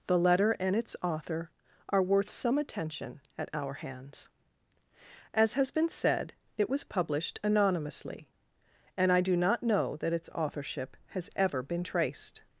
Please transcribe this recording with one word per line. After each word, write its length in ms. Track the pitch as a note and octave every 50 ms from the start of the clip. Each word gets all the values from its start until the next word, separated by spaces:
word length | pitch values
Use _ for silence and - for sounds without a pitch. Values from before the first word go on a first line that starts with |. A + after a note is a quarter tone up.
| _
The 120 | - F3+ F3
letter 320 | F3 F3+ F3 F3+ G3+ A3 A3 -
and 160 | F#3 F#3+ F#3+
its 200 | A3 A#3 - - - -
author 480 | F3 D#3+ D#3 - - D#3+ E3 E3+ - _ _ _ _ _ _ _ -
are 120 | - G3
worth 280 | F#3 F3+ G3 G3 G3 -
some 280 | - - - A#3+ C4
attention 640 | D4 C#4+ - - G#3 E3 D#3+ - - - B2 B2+ C#3 _ - _
at 120 | - D#3 - -
our 200 | D#3 C#3+ C#3 C#3
hands. 560 | - - C3+ C3 B2+ C3 C#3+ - - - - _ _ _ _ _ _ _ _ _ _ _ _ _ _ - - - - - _ -
As 200 | A3 A3 G#3+ -
has 180 | C#4 C4+ C4+
been 180 | _ D#4 D#4+ E4
said, 440 | - - - D#3+ C3 - - D#3+ - _ _ _ _
it 120 | - G#3 -
was 140 | - - -
published 560 | _ - G3 E3+ - D3 D3+ E3 - - - -
anonymously, 840 | G#3+ G#3+ G#3 G3+ G3 F3+ E3 D3+ D3 - - - - - - D3+ _ _ _ _ _ _ _ _ _ _ _ _ _ _
and 140 | - F#3 F#3
I 100 | F3+ F3+
do 140 | F3+ F#3 F3+
not 280 | F3 F3 F#3 A3+ - -
know 340 | A#3 A3 F3 C#3 A#2 B2
that 160 | D3+ - E3 E3
its 160 | E3 - -
authorship 680 | - E3+ D#3+ D3 - D3 C#3 - - D3 C3 - - - -
has 220 | _ - G3 E3+ - -
ever 280 | - F#3+ F3+ - C3 C3
been 200 | - E3+ F3 F3
traced. 580 | - - F3+ D#3 B2+ C#3+ - - - - - - _ _ _